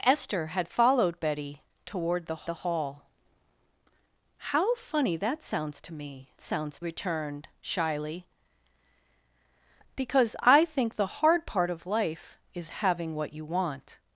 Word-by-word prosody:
Esther 210 Hz, -, +3 dB
had 175 Hz, +1 st, -2 dB
followed 235 Hz, -6 st, +4 dB
Betty 145 Hz, -2 st, -3 dB, 0.2 s
toward 175 Hz, -2 st, -2 dB
the 160 Hz, 0 st, -7 dB
the 170 Hz, +1 st, -7 dB
hall. 150 Hz, -5 st, -3 dB, 1.3 s
"How 360 Hz, +12 st, +2 dB
funny 300 Hz, -, 0 dB
that 235 Hz, -, -2 dB
sounds 150 Hz, -1 st, -4 dB
to -, -, -12 dB
me," 140 Hz, -3 st, -11 dB
sounds 150 Hz, -1 st, -4 dB
returned 160 Hz, -4 st, -4 dB
shyly, 160 Hz, 0 st, -2 dB, 1.7 s
"because 260 Hz, -3 st, +2 dB
I 285 Hz, +6 st, +9 dB
think 270 Hz, -9 st, -1 dB
the 205 Hz, -, +1 dB
hard 320 Hz, -, +3 dB
part 180 Hz, -3 st, +1 dB
of 170 Hz, 0 st, -6 dB
life 190 Hz, -5 st, -2 dB, 0.2 s
is 170 Hz, -3 st, -8 dB
having 170 Hz, -5 st, 0 dB
what 150 Hz, 0 st, -4 dB
you 155 Hz, 0 st, -8 dB
want. 165 Hz, -4 st, -3 dB
170 Hz, 125 wpm, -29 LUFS, 155-225 Hz, 1.7 s, I